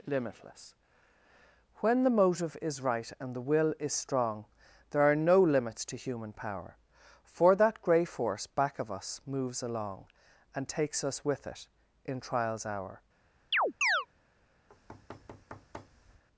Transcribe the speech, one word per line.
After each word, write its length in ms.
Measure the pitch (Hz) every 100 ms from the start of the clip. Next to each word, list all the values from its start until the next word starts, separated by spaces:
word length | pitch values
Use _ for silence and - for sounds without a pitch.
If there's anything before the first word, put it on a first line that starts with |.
| -
LIMITLESS 640 | 139 117 - - - - _ _ _ _ _ _ _ - _ _
WHEN 280 | - 208 247
the 60 | 254
motive 480 | 226 185 170 165 -
is 200 | 160 135
right 300 | 131 117 113 -
and 160 | 131
the 120 | 123 127
will 280 | 156 160 -
is 140 | 147
strong 520 | - - 135 117 107 107 _ - - _
There 140 | 147
are 120 | 147
no 260 | 151 160 190
limits 440 | 175 139 117 107
to 100 | -
human 380 | 123 - 117 110
power; 460 | 104 110 98 92 - _ _ - -
For 320 | _ - 175
that 280 | 190 214 -
grey 220 | - 165
Force 420 | 175 - 113 101 -
back 320 | - 139 -
of 100 | 110
us 320 | 95 - - 139
moves 340 | 135 127 123
along 460 | 120 113 104 95 - _ _ _ _
And 120 | 139 135
takes 360 | - 151 -
us 200 | 143 -
with 220 | 147 135
it, 220 | - - - _ _ _
in 160 | - 127
trial's 460 | - 127 113 113
hour. 380 | 110 101 95 101 _ _ _ _ _ - - - - - - _ _ _ _ _ _ - _ - _ - - - _ - _ - - _ - - _